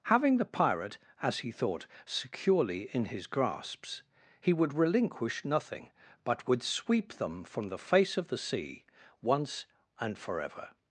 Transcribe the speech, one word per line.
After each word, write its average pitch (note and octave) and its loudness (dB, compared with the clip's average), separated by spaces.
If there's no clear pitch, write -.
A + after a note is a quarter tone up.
Having C4 4
the A#3+ 0
pirate, G#2 0
as C3+ 0
he A#2 -6
thought, F2 -4
securely A#2+ 0
in A#2+ 0
his F#2 -8
grasps, - -4
he F3+ 2
would D#3+ 2
relinquish E3 2
nothing, - -4
but - -2
would B2+ 4
sweep - 0
them F2 -4
from - -6
the F#2 -4
face F#3 4
of F3 -4
the B2 -2
sea - -6
once C#3 0
and A2 -4
forever. - -6